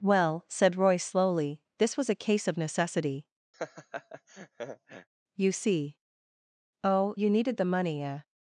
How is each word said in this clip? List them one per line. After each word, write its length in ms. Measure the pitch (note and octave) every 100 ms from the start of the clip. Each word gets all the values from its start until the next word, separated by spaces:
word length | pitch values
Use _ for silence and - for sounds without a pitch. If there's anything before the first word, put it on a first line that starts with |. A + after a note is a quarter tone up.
"Well," 440 | G3 G3 E3 D#3+ _
said 280 | - F#3+
Roy 220 | F#3 F#3+ F3+
slowly, 640 | - F#3 F#3+ E3+ D3 D3+ _ _
"this 180 | A#3
was 140 | - B3+
a 60 |
case 320 | G3+ - G#3 -
of 100 | E3
necessity, 720 | D#3 - E3+ - D3+ C3+ - _ _ _ D#3+ - _ C#3+ _ D#3+ _ - E3+ _ - A2 _ A2 - _ _ -
you 160 | F#3+
see." 460 | F3+ A3+ F3 D3 - _ _ _ _ _ _ _ _
"Oh, 320 | G3 F#3+ G3 G3+
you 120 | G#3
needed 280 | G#3 A#3+ A#3+
the 80 |
money, 360 | F3+ F3+ F3+ D3
eh?" 200 | C#3+ C#3 _ _